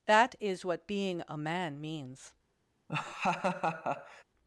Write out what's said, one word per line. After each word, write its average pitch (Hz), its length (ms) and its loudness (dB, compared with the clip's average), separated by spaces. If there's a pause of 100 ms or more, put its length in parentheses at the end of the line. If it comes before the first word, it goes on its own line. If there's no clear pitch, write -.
That 220 320 8
is 190 260 -2
what 170 220 -2
being 196 400 0
a 151 100 -6
man 156 420 -2
means. 151 540 -10 (2250)